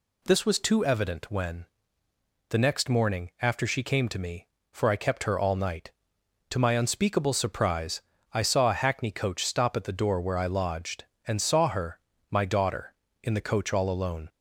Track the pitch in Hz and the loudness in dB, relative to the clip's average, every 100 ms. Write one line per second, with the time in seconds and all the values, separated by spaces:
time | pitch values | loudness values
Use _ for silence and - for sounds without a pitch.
0 | _ _ - 185 220 196 - 220 147 117 | _ _ 2 2 4 0 2 2 4 2
1 | 95 82 - 101 87 85 87 _ _ _ | 0 -4 -4 -4 -4 -6 -14 _ _ _
2 | _ _ _ _ _ 113 131 - - 120 | _ _ _ _ _ 2 2 2 0 2
3 | 110 92 87 _ 123 - 120 - 120 135 | 2 0 -6 _ -2 0 -2 -2 0 0
4 | 120 95 87 87 _ _ _ - 120 104 | 0 -4 -6 -8 _ _ _ 0 2 2
5 | - - - 92 98 95 95 82 - _ | 0 -2 -2 0 2 0 -2 -4 -12 _
6 | _ _ _ _ _ 123 120 117 120 - | _ _ _ _ _ 0 2 2 0 0
7 | 202 180 143 127 110 - 101 82 80 - | 0 2 0 -2 -4 0 0 0 -4 -8
8 | _ _ _ 113 - 143 120 98 131 - | _ _ _ -2 2 4 4 4 0 0
9 | 113 - 104 90 - - 120 113 104 95 | -4 -2 -4 -2 -2 0 0 0 -6 -2
10 | 107 92 90 92 92 95 90 82 85 - | 0 0 0 0 0 0 -2 -4 -8 -12
11 | - _ - 107 - 156 165 98 85 - | -14 _ -6 -4 2 2 2 0 -4 -10
12 | _ _ _ 101 98 101 95 - - _ | _ _ _ 0 2 2 2 -2 -12 _
13 | _ _ - 107 - 107 - 101 95 92 | _ _ -4 -2 0 -2 0 0 0 0
14 | 92 82 80 _ | -2 -4 -10 _